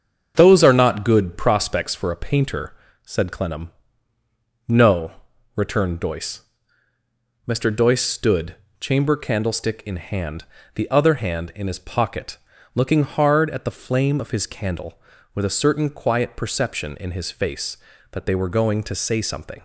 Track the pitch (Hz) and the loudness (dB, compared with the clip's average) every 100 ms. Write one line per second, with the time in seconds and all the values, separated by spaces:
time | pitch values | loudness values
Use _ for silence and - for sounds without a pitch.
0 | _ _ _ - 180 185 156 127 123 110 | _ _ _ 6 8 10 8 8 4 2
1 | 101 110 90 - 127 104 - 87 - - | 4 4 2 -2 0 2 0 -4 -6 -6
2 | 90 85 - 143 135 73 73 - _ _ | -4 -4 -2 0 0 -4 -8 -14 _ _
3 | - - 90 - 85 78 85 _ _ _ | -8 -4 -4 -4 -6 -6 -10 _ _ _
4 | _ _ _ _ _ _ - 117 117 87 | _ _ _ _ _ _ 0 6 6 4
5 | 80 - _ _ _ - 101 110 92 82 | -2 -14 _ _ _ -4 -2 -2 -2 -2
6 | 82 76 - - _ _ _ _ _ _ | -4 -6 -10 -12 _ _ _ _ _ _
7 | _ _ _ _ - 113 113 107 117 123 | _ _ _ _ -6 -2 0 2 2 2
8 | - - 117 90 82 - _ _ - 135 | -2 0 2 0 -2 -14 _ _ -2 0
9 | 143 147 - 110 110 - 113 107 - 90 | 2 -2 -2 -2 0 -2 -4 -6 -8 -10
10 | - 101 80 80 - - - - 110 143 | -6 -6 -4 -8 -14 -20 -12 -6 0 2
11 | 156 143 101 85 87 - 98 90 - - | 2 0 -4 -4 -8 -8 -6 -6 -6 -4
12 | 113 - - - _ _ _ 117 135 156 | -4 -4 -12 -18 _ _ _ -4 2 2
13 | 139 - 147 151 160 131 - - - 127 | 2 0 2 2 0 -4 -8 -8 -4 -2
14 | 139 143 - 110 - - 95 87 85 _ | 0 -2 -4 -6 -6 -6 -6 -6 -8 _
15 | _ _ _ - 98 - 147 147 151 - | _ _ _ -4 -2 2 0 2 -4 -2
16 | 127 117 120 - 113 - 123 - 76 73 | -2 0 -2 -6 -6 -4 -4 -4 -10 -8
17 | 90 90 82 - 90 71 - - _ _ | -8 -6 -8 -4 -6 -4 -10 -10 _ _
18 | _ 95 92 95 92 110 113 107 104 101 | _ -8 -2 -2 0 0 0 -2 -4 -8
19 | - 113 104 - - - | -4 -4 -4 -8 -12 -18